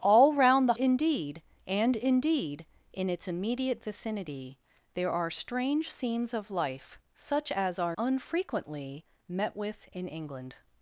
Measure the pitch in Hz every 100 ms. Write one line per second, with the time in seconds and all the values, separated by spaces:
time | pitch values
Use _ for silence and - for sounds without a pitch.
0 | 208 220 285 294 254 262 254 226 262 254
1 | 320 269 147 151 _ _ - 196 233 240
2 | 262 254 294 320 156 147 160 _ _ -
3 | 185 175 - 175 208 247 262 202 - 196
4 | 220 214 165 139 131 135 _ _ _ -
5 | 180 170 165 - - 247 254 294 320 -
6 | 247 233 233 226 202 190 143 135 - -
7 | _ _ - 285 - 196 190 175 170 170
8 | 247 262 - 339 370 - - 151 135 143
9 | _ _ - 180 208 - 208 208 - 180
10 | 180 160 151 135 127 - _ _